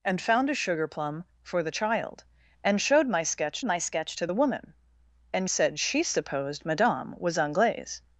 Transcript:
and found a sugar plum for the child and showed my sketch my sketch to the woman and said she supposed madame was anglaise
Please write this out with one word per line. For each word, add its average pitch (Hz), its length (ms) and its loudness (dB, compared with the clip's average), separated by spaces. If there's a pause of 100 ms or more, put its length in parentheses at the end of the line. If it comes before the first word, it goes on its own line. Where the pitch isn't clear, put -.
and 185 160 0
found 247 300 2
a 302 40 0
sugar 160 340 0
plum 151 360 -6 (200)
for 175 180 -2
the 156 160 -4
child 214 460 -2 (400)
and 202 180 4
showed 294 240 6
my 190 160 2
sketch 156 420 -2
my 190 140 0
sketch - 400 -4
to 175 120 -2
the 175 80 -2
woman 233 400 0 (580)
and 185 180 0
said 151 320 2
she - 240 0
supposed 147 640 -4
madame 160 500 0
was 175 220 -2
anglaise 160 640 0 (180)